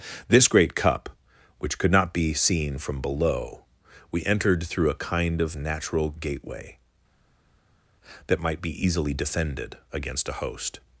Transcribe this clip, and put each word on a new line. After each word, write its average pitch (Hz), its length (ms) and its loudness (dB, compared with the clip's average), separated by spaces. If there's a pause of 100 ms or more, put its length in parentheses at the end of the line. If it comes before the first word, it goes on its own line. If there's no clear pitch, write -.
(260)
This 123 200 8
great 87 280 6
cup, - 340 0 (500)
which - 180 -4
could 87 140 2
not 95 220 4
be 80 200 2
seen 76 440 0
from 67 240 -6
below, 69 640 -2 (460)
we 85 140 -4
entered 98 380 2
through 80 260 0
a - 160 -4
kind 85 360 0
of 78 160 -2
natural 78 560 -2
gateway, 73 680 -8 (1500)
that 85 140 2
might 80 200 -2
be 82 260 -2
easily 82 280 2
defended 71 640 -4 (160)
against 64 340 -6
a 62 60 -6
host. - 480 -8 (180)